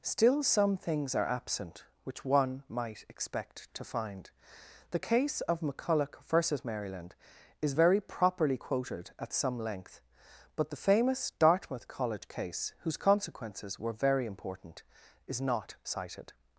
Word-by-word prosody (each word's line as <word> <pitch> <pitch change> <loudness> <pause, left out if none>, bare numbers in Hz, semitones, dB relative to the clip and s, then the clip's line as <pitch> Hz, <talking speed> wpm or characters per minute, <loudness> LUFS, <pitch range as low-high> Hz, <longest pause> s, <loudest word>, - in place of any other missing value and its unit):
Still 250 +6 +5
some 200 -7 +5
things 150 -7 -2
are - - +1
absent 105 -7 -4 0.2
which - - -9
one 135 0 +3
might 115 -2 -6
expect - - -7
to - - -6
find. 100 -5 -6 0.6
The 170 - -1
case 250 - +2
of 170 -1 0
McCulloch 150 -1 -1
versus 160 -5 +2
Maryland 95 -6 -6 0.5
is 145 -2 +1
very 170 +7 +6
properly 180 - +2
quoted 125 -8 -4
at - - -7
some 125 -1 +1
length, 110 -5 -7 0.6
but 155 0 0
the 150 - -9
famous 245 +6 +4
Dartmouth 160 -6 +4
College 115 -6 -4
case, - - -4
whose 160 - -2
consequences 115 - 0
were 115 +1 -3
very 135 +2 +2
important, 95 -4 -10 0.5
is 120 - -3
not 125 -5 -2
cited. - - -6
135 Hz, 140 wpm, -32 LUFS, 115-170 Hz, 0.6 s, very